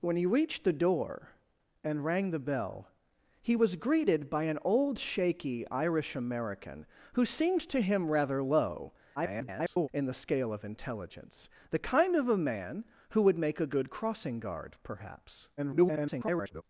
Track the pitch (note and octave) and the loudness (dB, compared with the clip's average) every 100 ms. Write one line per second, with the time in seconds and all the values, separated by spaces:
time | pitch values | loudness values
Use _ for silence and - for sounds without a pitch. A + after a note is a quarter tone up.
0 | F3 E3+ F3+ B3 D#4+ - F#3+ D3 F3 E3 | 2 2 4 4 2 0 0 4 2 4
1 | G2+ - - - _ _ _ _ D#3 D3+ | 0 -6 -12 -20 _ _ _ _ -2 -2
2 | D3 F3+ G3 D#3+ C3 C3+ F#2+ G2 - _ | 0 0 0 -2 0 0 -2 -6 -14 _
3 | _ _ _ _ - A#3 A3+ F3 F#3+ D#4+ | _ _ _ _ 0 4 4 2 0 2
4 | C#4+ D#3 C3+ D3+ D#3+ D3+ F3 A#3 C#4+ B3 | 4 2 0 -2 0 0 2 2 2 -2
5 | - - F3+ E3+ C#3 A#2+ - B2+ E3 D#3+ | -4 0 0 0 -4 -4 -4 -2 0 0
6 | C#3+ C#3 A#2+ A#2+ A2+ G2 - C#2+ D#2 - | -2 -6 -4 -4 -4 -6 -10 -14 -16 -20
7 | - - B3 - E4 F#4 - C4+ F#3+ G3+ | -4 0 0 2 2 2 0 0 2 2
8 | E3 D3+ C#3 C3+ C3+ D3+ G#2 D#2+ - _ | 2 2 2 0 4 4 2 -4 -10 _
9 | _ C#3 F3 G3+ B2+ G2 E3+ F#3 D3+ C#3+ | _ -6 -4 -4 -6 -4 -2 0 0 -2
10 | C3+ B2 - C#3 A#2+ G#2 G#2 G#2+ - A2 | -4 -4 -2 0 0 -4 -8 -8 -8 -6
11 | F2+ - - - - - - D#3+ - C4 | -10 -14 -18 -18 -20 -20 -6 -4 2 2
12 | F#4 E4+ B3 G#3 D3 G#2+ F2+ D#3+ - - | 4 4 2 2 2 -2 -6 -8 -12 -20
13 | _ A3 G3 E3 D#3 D3 D3+ C#3 C3+ - | _ 4 4 4 0 0 0 0 -2 -4
14 | A3 A3 D3+ A#2 G#2 E2 C#2 - - G#2 | -6 -4 -6 -6 -6 -8 -10 -14 -12 -10
15 | G2+ F2 - - - - C#3+ C#3 F3 D3+ | -10 -14 -18 -20 -16 -6 -2 4 4 4
16 | D3 C3 A#2 F3 G2 F2+ | -2 -4 -2 -2 -4 -10